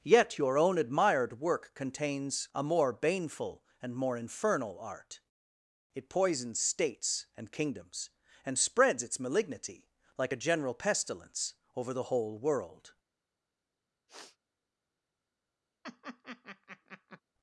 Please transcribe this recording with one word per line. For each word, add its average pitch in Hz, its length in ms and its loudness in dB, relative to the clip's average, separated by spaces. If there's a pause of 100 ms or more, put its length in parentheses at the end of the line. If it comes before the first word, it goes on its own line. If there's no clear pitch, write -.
Yet 208 340 6
your 135 200 2
own 180 200 6
admired 139 600 2
work 151 360 -2
contains 139 800 -4
a 139 80 0
more 147 280 2
baneful 147 720 -2 (180)
and 123 140 -8
more 127 220 -2
infernal 117 640 -2
art. 101 400 -12 (720)
It - 160 -10
poisons 143 500 0
states - 680 -2 (100)
and 110 140 -12
kingdoms, 107 580 -6 (360)
and 135 120 -2
spreads 226 460 4
its - 160 -6
malignity, 127 720 -4 (280)
like 131 160 -2
a 131 40 -2
general 139 380 0
pestilence, - 840 -4 (200)
over 123 180 -4
the 123 100 -2
whole 110 340 0
world. 120 560 -2 (4000)